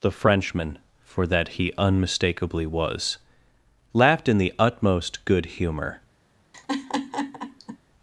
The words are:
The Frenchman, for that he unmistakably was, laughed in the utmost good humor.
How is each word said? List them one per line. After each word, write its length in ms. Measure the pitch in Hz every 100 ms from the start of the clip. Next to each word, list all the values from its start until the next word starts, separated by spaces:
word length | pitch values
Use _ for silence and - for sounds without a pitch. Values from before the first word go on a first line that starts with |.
The 100 | 101
Frenchman, 680 | - 110 98 92 90 80 73 _ _
for 260 | _ - 87
that 220 | 87 82 -
he 140 | 87 -
unmistakably 880 | 98 95 90 - 90 85 85 82
was, 520 | 80 82 80 - - - _ _ _ _ _ _ _
laughed 360 | 113 135 160 -
in 80 | 104
the 160 | 90 -
utmost 680 | 113 - 101 90 - -
good 200 | - 92
humor. 540 | 82 - 87 76 - - _ _ _ _ _ - - 277 - 277 - 285 277 - 269 - - - _ _